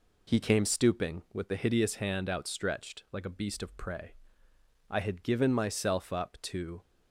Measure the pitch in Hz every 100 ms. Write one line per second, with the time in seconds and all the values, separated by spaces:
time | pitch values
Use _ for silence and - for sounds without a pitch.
0 | _ _ - 113 - 110 101 - 120 110
1 | 85 85 - - 95 95 117 117 110 -
2 | 101 95 95 90 - - 98 67 - -
3 | _ 101 95 92 104 - 98 - - 85
4 | 87 - - _ - _ _ _ _ 101
5 | 98 90 - 117 131 123 104 - 107 92
6 | - 90 90 - - 92 82 87 _ _
7 | _